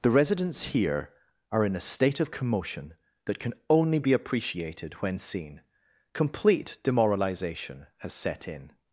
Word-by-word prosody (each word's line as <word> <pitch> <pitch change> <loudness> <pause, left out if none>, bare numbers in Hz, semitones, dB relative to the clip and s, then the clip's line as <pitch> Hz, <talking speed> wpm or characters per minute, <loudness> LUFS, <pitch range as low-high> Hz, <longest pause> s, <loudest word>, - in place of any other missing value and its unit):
The 120 - +5
residents 175 - +3
here 75 -1 -1 0.4
are 110 0 +3
in 100 -2 0
a 90 - +2
state 140 +2 +4
of 160 - -1
commotion 95 - -4 0.3
that - - -3
can 120 - -6 0.2
only 160 0 +5
be 135 -2 +3
appreciated 85 - -3
when 95 -2 -4
seen, 85 -7 -1 0.5
complete 170 +6 +1
demoralization 95 - 0
has - - -6
set - - +2
in. 75 -1 -12
110 Hz, 140 wpm, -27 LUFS, 85-140 Hz, 0.5 s, The